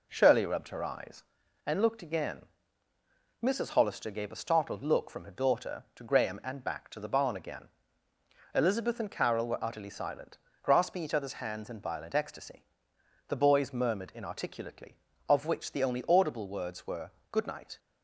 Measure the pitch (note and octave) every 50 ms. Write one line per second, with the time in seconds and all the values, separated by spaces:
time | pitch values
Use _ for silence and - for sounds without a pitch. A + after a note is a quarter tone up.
0 | _ _ - - G#3+ F3+ C3 A#2+ G2+ F2 F2+ E2+ E2 - G2+ E2+ - C#2+ - -
1 | - - - - _ _ _ _ _ _ _ _ _ D3 D#3 F#3 A3 A3+ A3+ A3+
2 | F3 D3+ D#3+ D#3+ D3 A2 D2 C2 - _ _ _ _ _ _ _ _ _ _ _
3 | _ _ _ _ _ _ _ _ - B3+ C4 - D#3 - - C3 A#2 G#2 - -
4 | - A2+ G2 G#2 G#2 G2 A2 - - - E3 E3 D3 - A2 G2 B2 D3+ D3+ A2
5 | - - - F#2+ E2+ G2 F#2+ - C3+ C3 B2 - - - - - - _ _ -
6 | A#2+ A2+ C#3 C3 A#2 F#2+ F#2 G2+ - B2+ C3+ C3+ A#2+ F2 D#2 D2 _ - - A2
7 | G2 G#2 B2 C#3 C#3 C3 G#2+ E2+ D2+ E2 C#2+ C2 G#1+ - _ _ _ _ _ _
8 | _ _ _ _ _ _ _ - - - - C3 C#3+ F3+ G3+ A3+ G3+ A#3+ A#3 -
9 | A3 G3+ - - C#3 A#2+ A#2 A2+ A#2 A#2 A#2 - A#2 A2+ - A2 G2+ G2+ - -
10 | F#2+ E2+ E2 - - - - _ _ _ _ _ _ - C#3 E3 F#3 - - F#3
11 | E3 D3 - D3 C#3 C3 - - C3 A2+ G#2+ G#2+ G#2+ - A#2 G#2 - E2+ E2 D#2
12 | D#2+ E2+ - D3 D3 - - D#2 - - - - _ _ _ _ _ _ _ _
13 | _ _ _ _ _ - - A#2 C#3+ C#3+ C#3+ C#3 C#3 B2 - B2 B2 A#2+ A2 G2
14 | F#2+ - - A#2 G#2 F2 - - - - - - G2+ F2 - - - - - _
15 | _ _ _ _ _ - D3 C3+ C#3 D#3+ D#3+ D3+ - - - C#3+ C3 B2+ B2 B2
16 | - - E3+ F#3 F#3+ D#3+ B2 A#2+ G#2 F#2 G2 G2 F2+ F2+ F2+ - - - F2+ E2+
17 | D#2+ D#2+ _ _ _ _ - - - E2 D2+ - - - - - _ _ _ _